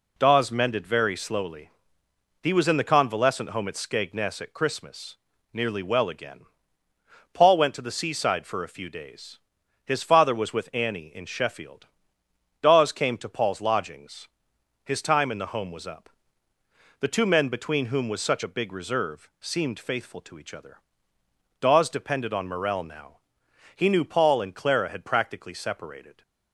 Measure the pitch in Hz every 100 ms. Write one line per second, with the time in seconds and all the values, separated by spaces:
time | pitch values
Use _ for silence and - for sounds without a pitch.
0 | _ _ 131 143 117 120 123 107 87 117
1 | 110 90 - 107 92 78 76 _ _ _
2 | _ _ _ _ 160 180 151 156 - 151
3 | 131 110 131 - 113 110 98 - - 117
4 | 92 104 101 - - - 156 - 71 -
5 | - - _ _ _ 110 117 104 92 120
6 | 101 78 71 67 82 _ _ _ _ _
7 | _ - _ - 180 180 143 131 120 -
8 | 165 151 127 90 - 98 85 - 87 82
9 | 69 62 - - _ _ _ _ - 131
10 | - 165 147 113 107 117 - 120 117 95
11 | 78 92 90 - 120 - 73 69 _ _
12 | _ _ _ _ _ _ 147 165 147 -
13 | 131 113 110 - 110 95 107 107 87 71
14 | 71 - - _ _ _ _ _ - 139
15 | - 151 139 107 95 113 92 82 87 80
16 | _ _ _ _ _ _ _ _ _ _
17 | 139 - 214 165 139 120 - 151 117 139
18 | 120 104 - 135 101 101 107 92 90 127
19 | 87 76 - _ - 175 147 104 - 123
20 | - 90 - 82 71 76 69 67 _ _
21 | _ _ _ _ _ _ 127 156 165 123
22 | - 139 117 101 92 90 101 95 80 76
23 | 69 _ _ _ _ _ - - 190 190
24 | 147 170 156 131 98 - 143 131 90 98
25 | - 120 110 101 - 85 110 101 80 69
26 | 73 _ _ _ _